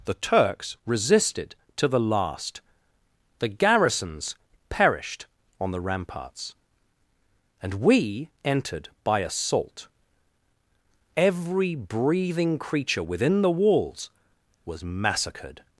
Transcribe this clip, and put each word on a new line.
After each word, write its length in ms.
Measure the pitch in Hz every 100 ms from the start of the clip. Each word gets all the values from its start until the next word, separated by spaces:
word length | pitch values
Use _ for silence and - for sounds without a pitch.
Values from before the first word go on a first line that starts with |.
The 80 | -
Turks 600 | 98 - 226 104 98 - -
resisted 680 | - 117 107 214 - - - - _
to 120 | - 143
the 120 | 123
last, 600 | 110 107 87 69 - - _ _ _ _ _ _ _ _
the 80 | 117
garrisons 880 | 101 196 233 156 - 90 78 - - _ _ _
perished 560 | - 190 92 - - - _ _ _
on 120 | 95
the 100 | 90
ramparts, 760 | 92 95 90 - 65 - - - _ _ _ _ _ _ _ _ _ _
and 140 | 95
we 560 | 98 147 254 113 104 160 _
entered 460 | 143 139 - 80 - _
by 160 | - 107
assault. 680 | 85 - - 131 - - - _ _ _ _ _ _ _ _ _ _ _ _
Every 600 | - 190 180 170 185 185
breathing 840 | 156 95 110 131 185 180 165 170 156
creature 460 | - 151 131 -
within 380 | 85 87 127 202
the 100 | 190
walls 580 | 170 208 165 78 - - _ _ _ _ _
was 180 | - 78
massacred. 760 | 87 90 104 92 - - 69 - _ _